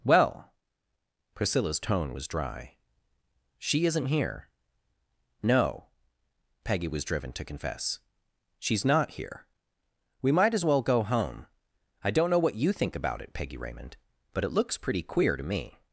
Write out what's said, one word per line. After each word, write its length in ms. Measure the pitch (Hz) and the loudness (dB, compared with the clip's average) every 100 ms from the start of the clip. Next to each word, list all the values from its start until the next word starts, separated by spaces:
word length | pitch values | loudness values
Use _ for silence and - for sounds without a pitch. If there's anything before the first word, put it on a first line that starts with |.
"Well!" 480 | 123 175 143 - - _ _ _ _ _ _ _ _ | 6 6 6 0 -20 _ _ _ _ _ _ _ _
Priscilla's 440 | - 104 139 92 78 | -4 0 2 0 -2
tone 360 | - 98 73 | 0 0 0
was 140 | 64 67 | -6 -6
dry. 500 | 80 67 - 62 _ _ _ _ _ _ _ _ _ | -4 -4 -8 -14 _ _ _ _ _ _ _ _ _
"She 280 | - 147 | -2 2
isn't 200 | 170 156 | 2 0
here."" 440 | 131 151 82 52 - _ _ _ _ _ _ _ _ _ | 0 0 0 -4 -14 _ _ _ _ _ _ _ _ _
No," 460 | 110 127 80 57 - _ _ _ _ _ _ _ | 2 4 2 -2 -18 _ _ _ _ _ _ _
Peggy 240 | - 95 85 | -2 -2 0
was 160 | 76 | -4
driven 300 | - 78 67 | -2 -4 -4
to 100 | - | -10
confess," 560 | - - 69 - - - _ _ _ _ _ _ | -10 -8 -8 -6 -8 -8 _ _ _ _ _ _
she's 260 | - 110 | -2 0
not 260 | 135 156 143 | 2 2 0
here."" 360 | - - - _ _ _ _ _ _ _ _ | -6 -10 -12 _ _ _ _ _ _ _ _
We 100 | 131 | 2
might 220 | 160 214 | 4 4
as 100 | 220 | 2
well 180 | 165 143 | 2 2
go 220 | 123 123 | 4 2
home. 440 | 107 120 78 57 - _ _ _ _ _ | 2 0 0 -6 -16 _ _ _ _ _
I 100 | 101 | 0
don't 180 | 110 170 | 2 4
know 100 | 175 | 4
what 160 | 165 | 2
you 160 | 110 156 | 2 0
think 240 | 202 95 | 0 -2
about 260 | 80 69 57 | -2 -4 -6
it, 120 | - | -10
Peggy 240 | - 69 64 | -8 -8 -8
Raymond, 400 | 60 58 64 - _ _ _ | -10 -10 -14 -16 _ _ _
but 140 | - | -4
it 80 | 90 | 0
looks 240 | - 269 - | 0 0 -4
pretty 260 | - 95 | -2 -4
queer 320 | - - 147 | -2 0 2
to 80 | 67 | 0
me." 360 | 71 95 60 - _ | -2 -4 -6 -16 _